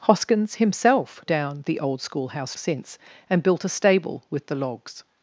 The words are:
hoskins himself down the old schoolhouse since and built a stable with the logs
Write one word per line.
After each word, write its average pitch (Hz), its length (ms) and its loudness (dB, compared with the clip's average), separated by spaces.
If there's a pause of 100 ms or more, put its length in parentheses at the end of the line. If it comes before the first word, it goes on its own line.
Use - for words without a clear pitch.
hoskins 214 500 4
himself 180 680 2
down 147 420 -2
the 165 140 -2
old 135 220 -2
schoolhouse 135 580 -8
since - 440 -6 (320)
and 175 120 2
built 185 220 2
a 190 40 -4
stable 190 600 0
with 147 160 -4
the 156 100 -4
logs 131 500 -8 (180)